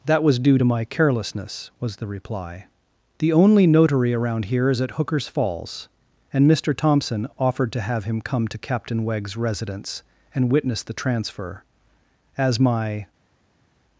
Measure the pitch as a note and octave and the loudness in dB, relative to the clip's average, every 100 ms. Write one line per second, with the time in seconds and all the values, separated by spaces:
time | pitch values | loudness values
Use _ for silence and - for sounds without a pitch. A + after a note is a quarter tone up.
0 | C#3+ D#3 D#3 B2 C3+ C3+ B2 A#2 A2+ - | 2 2 4 4 4 4 4 0 -4 0
1 | D#3 A#2+ G2+ G#2+ F#2 - - _ A#2+ G2+ | 2 2 -4 -8 -10 -14 -16 _ -8 -6
2 | G#2 G2 - G#2+ E2+ F2+ - _ _ _ | -8 -8 -8 -8 -8 -12 -18 _ _ _
3 | _ _ D#3+ D#3+ G3 G#3+ F3+ D#3 D#3+ C#3 | _ _ 2 6 6 6 6 6 4 4
4 | B2 A#2+ A#2+ A2+ G2+ B2 C3 B2 B2+ - | 0 0 -2 -2 -2 0 2 0 -2 -4
5 | D3+ D3+ - - G#2+ E2+ E2+ - - _ | -2 -4 -4 -2 -2 -4 -10 -16 -18 _
6 | _ _ _ C#3 C#3+ D#3 - C3+ D#3 C#3+ | _ _ _ 4 4 4 0 0 2 2
7 | - A2 A2 - C3 - B2 B2 G2+ A#2 | 0 -6 -6 -2 -2 0 -4 -4 -4 -4
8 | G#2 A2+ - B2 A2+ - - A#2+ - A2+ | -4 -6 -2 -2 -2 -6 -6 -6 -4 -4
9 | A2+ G#2+ G2+ G#2 A#2 G#2+ G2+ G2 - - | -2 -4 -6 -4 -4 -4 -8 -10 -12 -16
10 | _ _ _ C#3 B2+ C#3+ C3 A2+ - G#2+ | _ _ _ -2 2 2 0 -6 -8 -6
11 | C3+ A#2+ G#2+ - F2+ F#2 _ _ _ _ | -2 -2 -4 -10 -12 -12 _ _ _ _
12 | _ _ _ - C3 A2+ C3 A#2 A2 G#2 | _ _ _ -2 -2 2 2 2 -2 -6
13 | G2+ _ _ _ _ _ _ _ _ | -10 _ _ _ _ _ _ _ _